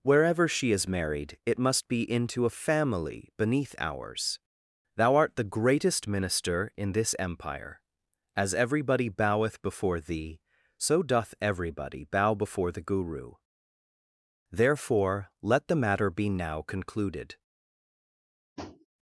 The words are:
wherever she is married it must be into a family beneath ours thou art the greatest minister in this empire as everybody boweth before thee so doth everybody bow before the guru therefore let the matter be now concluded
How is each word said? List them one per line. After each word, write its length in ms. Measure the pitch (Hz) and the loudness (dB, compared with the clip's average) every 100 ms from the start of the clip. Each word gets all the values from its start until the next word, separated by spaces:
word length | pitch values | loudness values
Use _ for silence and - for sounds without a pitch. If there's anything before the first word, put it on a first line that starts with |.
wherever 440 | 127 143 165 170 165 | 6 6 6 4 2
she 240 | - 127 | 2 2
is 160 | 98 95 | 2 2
married 500 | 92 78 73 73 - | 0 0 -2 -6 -6
it 140 | - 117 | -2 2
must 280 | 131 131 - | 2 0 -2
be 220 | 120 - | -4 0
into 360 | 120 120 - | 0 0 0
a 100 | 117 | 0
family 760 | - - 156 147 95 76 55 - - | 0 -2 0 2 0 -4 -8 -16 -2
beneath 380 | 110 135 135 - | 0 2 -2 -6
ours 600 | 78 67 55 - - - _ _ _ _ _ | -6 -6 -10 -6 -6 -6 _ _ _ _ _
thou 200 | - 117 | 2 4
art 200 | 143 156 | 4 2
the 160 | - 104 | 0 -4
greatest 580 | 110 120 147 190 - - | 2 2 4 2 0 -2
minister 640 | 98 92 - - 85 107 - | -2 0 -2 -2 -2 -2 -4
in 160 | 101 | -2
this 240 | 98 113 - | 0 0 -2
empire 640 | 92 82 78 71 71 - _ _ _ _ _ | -6 -6 -8 -10 -12 -18 _ _ _ _ _
as 180 | - 98 | -2 0
everybody 560 | 90 123 151 131 127 120 | 0 0 0 2 0 0
boweth 540 | 95 107 104 110 - | 0 2 2 0 -2
before 360 | 98 - 98 85 | -8 -2 0 0
thee 420 | 78 80 80 80 _ _ _ _ | -2 -6 -6 -14 _ _ _ _
so 260 | - 160 | 0 0
doth 320 | 147 123 110 - | 2 0 0 -2
everybody 640 | 104 90 85 71 67 67 | -2 0 -4 -6 -10 -10
bow 300 | 73 98 104 | -4 2 2
before 360 | 107 104 - 90 | 2 -2 -2 -2
the 120 | 87 | -4
guru 500 | - 98 85 76 60 - _ _ _ _ _ _ _ _ _ _ _ | -2 -2 -2 -8 -12 -18 _ _ _ _ _ _ _ _ _ _ _
therefore 800 | 90 123 147 - 110 98 98 98 _ | 2 2 2 2 2 2 -2 -6 _
let 260 | 98 135 - | 0 0 2
the 100 | 165 | 0
matter 340 | 113 98 104 | 2 2 0
be 180 | 85 104 | 0 -2
now 320 | 95 82 78 | -2 -2 -6
concluded 760 | - 95 - 110 101 78 - - _ _ _ _ _ _ _ _ _ _ _ - - - _ _ | -6 -8 -6 -4 -4 -6 -12 -18 _ _ _ _ _ _ _ _ _ _ _ -16 -14 -18 _ _